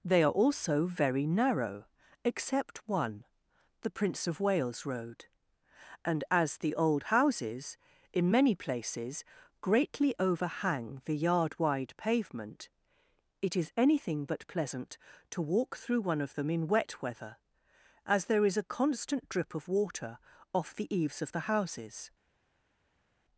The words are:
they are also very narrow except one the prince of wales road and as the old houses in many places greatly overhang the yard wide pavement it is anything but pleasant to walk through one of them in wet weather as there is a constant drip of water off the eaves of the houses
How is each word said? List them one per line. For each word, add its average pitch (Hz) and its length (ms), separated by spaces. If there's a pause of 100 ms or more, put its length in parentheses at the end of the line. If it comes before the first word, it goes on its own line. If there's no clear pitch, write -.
they 175 200
are 147 80
also 180 560
very 147 400
narrow 156 580 (400)
except - 640
one 120 360 (580)
the - 100
prince - 340
of 165 140
wales 175 440
road 117 440 (760)
and 170 280
as 170 260
the 160 160
old 156 300 (100)
houses 143 640 (340)
in 180 220
many 247 240
places 123 680 (340)
greatly 262 580
overhang 165 880
the 156 140
yard 170 420
wide 139 380
pavement 143 720 (720)
it 190 160
is 160 180
anything 233 480
but - 240
pleasant 135 500 (340)
to 180 100
walk 185 340
through 240 240
one 165 220
of 139 120
them 147 160
in 165 180
wet - 340
weather 117 340 (680)
as 196 200
there 208 200
is 180 100
a - 160
constant 277 560
drip - 260
of 156 140
water 180 500 (360)
off 170 200
the - 220
eaves 160 260
of 147 120
the 170 180
houses 160 580 (1300)